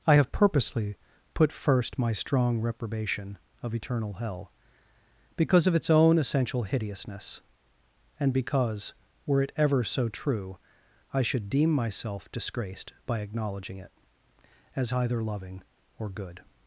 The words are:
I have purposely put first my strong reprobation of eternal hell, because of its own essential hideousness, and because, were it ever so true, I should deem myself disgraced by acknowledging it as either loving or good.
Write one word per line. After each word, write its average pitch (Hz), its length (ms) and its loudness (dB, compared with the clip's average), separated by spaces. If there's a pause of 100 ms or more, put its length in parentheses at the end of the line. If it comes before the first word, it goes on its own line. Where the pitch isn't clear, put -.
I 151 80 8
have 147 180 6
purposely 120 640 2 (380)
put 156 180 4
first - 480 0
my 117 140 2
strong 120 480 0
reprobation 107 760 -6 (240)
of 117 140 -4
eternal 110 380 -4
hell, 95 380 -8 (840)
because 165 300 4
of 175 80 2
its 160 160 0
own 160 300 6
essential 127 440 0
hideousness, 104 800 -6 (800)
and 139 120 2
because, 120 640 -2 (320)
were 139 160 2
it 139 160 -2
ever 139 260 2
so 120 240 -2
true, 98 500 -4 (560)
I 135 100 2
should 104 260 -2
deem 151 220 2
myself 113 600 -2
disgraced - 640 -6 (140)
by 117 120 -2
acknowledging 101 580 -6
it 92 140 -14 (840)
as 127 160 -2
either 120 320 0
loving 95 400 -6 (340)
or 110 120 -6
good. 92 320 -10 (240)